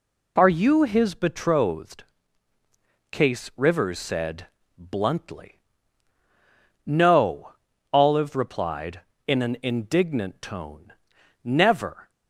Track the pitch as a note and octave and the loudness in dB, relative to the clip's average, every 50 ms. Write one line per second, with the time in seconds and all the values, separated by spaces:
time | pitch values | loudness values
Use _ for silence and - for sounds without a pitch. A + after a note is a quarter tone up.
0 | _ _ _ _ _ _ _ - F#3 F#3 F3 D#3 G3 C4+ D4+ D#4 D#4 A3+ G3+ A3+ | _ _ _ _ _ _ _ 4 4 6 4 4 2 2 4 2 2 2 2 0
1 | A#3 G3+ E3+ - - E3 - - - - E3 D3 A#2+ F#2 D#2+ D#2 D2+ _ - - | 0 0 -2 -4 -4 -4 -4 -4 -2 0 2 2 0 0 -2 -6 -12 _ -20 -20
2 | - _ _ _ _ _ _ _ _ _ _ _ _ _ _ _ _ _ _ _ | -20 _ _ _ _ _ _ _ _ _ _ _ _ _ _ _ _ _ _ _
3 | _ _ - - D#3 C3+ A#2+ - - - _ - C3 D#3 E3+ E3 A2 F#2 F2 - | _ _ 0 0 0 0 0 -4 -12 -18 _ 0 0 0 2 2 -2 -4 -4 -8
4 | - - G2 E2 E2 D#2+ D#2+ E2 - _ _ _ _ _ _ - F2 F2 - G2 | -8 -6 -4 -4 -4 -4 -6 -10 -16 _ _ _ _ _ _ -20 -14 -8 -6 -2
5 | G2+ A#2 D#3 E3 _ - D#2+ D2 - - _ _ _ _ _ _ _ _ _ _ | -2 -2 -2 -4 _ -12 -18 -18 -18 -20 _ _ _ _ _ _ _ _ _ _
6 | _ _ _ _ _ _ _ _ _ _ _ _ _ _ _ _ _ - D3 D#3+ | _ _ _ _ _ _ _ _ _ _ _ _ _ _ _ _ _ -2 0 4
7 | F3 F3 F3 D3+ A2+ F2+ D2 C#2+ - - _ _ _ _ _ _ _ _ - C#3+ | 4 6 6 6 4 2 -2 -8 -16 -20 _ _ _ _ _ _ _ _ 4 4
8 | C#3+ D3 D3 D3+ D3+ C#3+ - C3 A#2+ - - - F#2 E2 D#2 D2 D2+ F2 F2 - | 4 4 4 0 -2 -2 -4 -4 -4 -4 -4 -6 -4 -4 -4 -6 -8 -10 -12 -14
9 | _ _ _ _ _ - C#3 B2+ B2 A#2+ B2 - - B2+ A#2+ A#2+ G#2+ - D#3 F3 | _ _ _ _ _ -2 0 0 0 -2 -4 -4 -4 -4 -4 -4 -4 0 0 0
10 | F#3+ E3 D3+ A#2+ G2 F#2 - _ - - G#2+ F#2 D#2+ D2 D2+ D2+ D2+ - - _ | 0 0 -2 -4 -6 -6 -10 _ -14 -12 -10 -10 -10 -12 -14 -20 -20 -20 -20 _
11 | _ _ _ _ _ _ _ _ _ A#2+ B2+ D3+ F#3 A3 A3 C3+ G#2+ E2 - - | _ _ _ _ _ _ _ _ _ -2 0 2 2 2 2 0 -4 -12 -12 -14
12 | - _ _ _ _ | -20 _ _ _ _